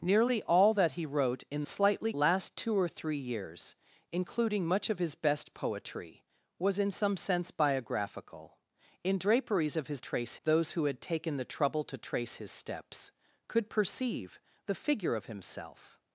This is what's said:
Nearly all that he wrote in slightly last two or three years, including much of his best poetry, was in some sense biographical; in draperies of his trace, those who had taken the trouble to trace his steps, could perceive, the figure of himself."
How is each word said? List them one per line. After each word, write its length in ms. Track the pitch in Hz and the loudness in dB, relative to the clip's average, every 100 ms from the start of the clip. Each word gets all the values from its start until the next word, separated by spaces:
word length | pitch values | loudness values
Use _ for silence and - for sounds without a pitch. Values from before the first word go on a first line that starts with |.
Nearly 380 | 175 208 247 240 | 4 4 4 2
all 300 | - 175 208 | 4 6 6
that 200 | 208 170 | 6 2
he 120 | 139 | 2
wrote 400 | 151 143 127 127 - | 0 2 2 0 -4
in 140 | 147 147 | -4 -4
slightly 460 | - 196 - 220 | 2 4 4 -2
last 440 | 143 147 190 - | 2 4 4 -2
two 220 | - 226 208 | -8 -2 0
or 100 | 175 | 0
three 300 | - 156 147 | -2 -4 -4
years, 580 | 127 113 90 85 - - _ _ _ | -2 -4 -4 -10 -14 -18 _ _ _
including 560 | 180 180 - 226 202 165 | -4 -2 0 2 2 2
much 240 | 190 - | 2 0
of 80 | 180 | -2
his 160 | 170 | -2
best 400 | - 151 147 - | 0 0 0 -4
poetry, 720 | - 127 101 - 104 85 85 _ _ _ _ | -4 -2 -2 -6 -8 -8 -14 _ _ _ _
was 200 | 190 185 | 0 2
in 120 | 202 | 0
some 260 | - 202 196 | 2 0 0
sense 340 | - 175 175 | 0 0 -2
biographical; 1080 | - 147 135 113 117 101 - - 82 80 _ _ _ _ _ | 0 2 2 0 -2 -2 -6 -12 -16 -16 _ _ _ _ _
in 140 | 185 196 | -2 0
draperies 600 | 196 240 - 196 151 156 | 2 2 2 0 2 -2
of 100 | 139 | -4
his 160 | 143 | -6
trace, 400 | - 131 117 - | -4 -4 -4 -4
those 280 | 156 160 160 | 2 2 2
who 120 | 175 | 0
had 160 | 147 131 | 0 -2
taken 380 | - 165 165 143 | -4 -4 -2 -4
the 80 | 123 | -4
trouble 400 | - 143 151 147 | 0 0 0 -6
to 100 | 127 | -10
trace 400 | - 131 120 - | -4 -4 -4 -8
his 160 | 104 | -12
steps, 600 | - - 85 - - - _ _ _ - | -10 -8 -10 -10 -14 -14 _ _ _ -2
could 220 | 233 214 | -2 0
perceive, 720 | - 196 - 254 151 92 - _ _ - | 0 0 -2 -4 -4 -8 -14 _ _ -6
the 80 | |
figure 420 | 196 - 247 175 113 | -4 0 0 0 -2
of 80 | |
himself." 760 | - 104 - - 82 - - _ _ | -4 -10 -8 -10 -12 -14 -20 _ _